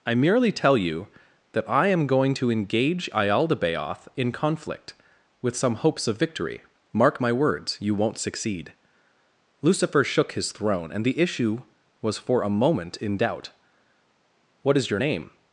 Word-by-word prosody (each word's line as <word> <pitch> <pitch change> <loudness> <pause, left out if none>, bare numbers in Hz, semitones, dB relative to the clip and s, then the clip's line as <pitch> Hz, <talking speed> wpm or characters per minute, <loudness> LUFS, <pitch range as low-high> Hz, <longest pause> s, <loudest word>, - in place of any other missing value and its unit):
I 115 0 0
merely 200 - +5
tell 140 -6 +4
you 85 -6 -3 0.4
that - - -3
I 195 - +4
am 175 -7 +3
going 135 0 +3
to 125 -3 0
engage 120 - 0
Ialdabaoth 110 - 0
in 125 -2 -1
conflict 155 +3 -4 0.5
with 125 -1 -2
some 125 -4 +1
hopes 155 +1 0
of 110 -2 -1
victory." 165 0 -3 0.3
"Mark - - +4
my 120 -1 +2
words, 150 +5 0
you 105 +1 0
won't 105 +1 -1
succeed." 95 -8 -5 0.9
"Lucifer - - +3
shook - - +1
His - - -3
throne, 95 -6 -2
and 105 +7 -4
the 130 +5 0
issue 125 -8 0 0.4
was 110 -2 -2
for 125 -3 0
a 105 0 -1
moment 85 -4 +1
in 100 -3 -4
doubt." - - -2 1.1
"What 140 +1 +4
is 125 -6 0
your - - 0
name?" - - -1
120 Hz, 160 wpm, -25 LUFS, 105-150 Hz, 1.1 s, merely